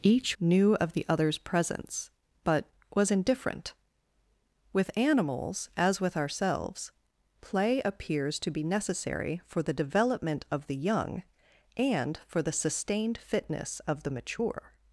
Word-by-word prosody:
Each 230 +6 +6
knew 195 +4 +6
of 170 -3 0
the - - -2
other's 155 -1 +3
presence, 170 -2 -2 0.3
but - - +3 0.3
was 205 0 +4
indifferent. 210 +7 0 1.0
With 195 0 +1
animals, 225 - +2
as 190 +3 +3
with 180 -2 0
ourselves, 155 +6 -2 0.5
play 225 +6 +1
appears 150 -7 -1
to 180 - -2
be 155 - -3
necessary 185 -2 -2
for 165 - -2
the 160 - -1
development 165 - +1
of 145 0 -3
the 140 - -3
young 185 +3 -1 0.5
and 235 - +1
for 170 - 0
the 160 0 -1
sustained 210 +10 0
fitness 190 -8 -4
of 155 -1 -2
the 145 - -3
mature. 120 -3 -5
180 Hz, 135 wpm, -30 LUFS, 155-210 Hz, 1.0 s, Each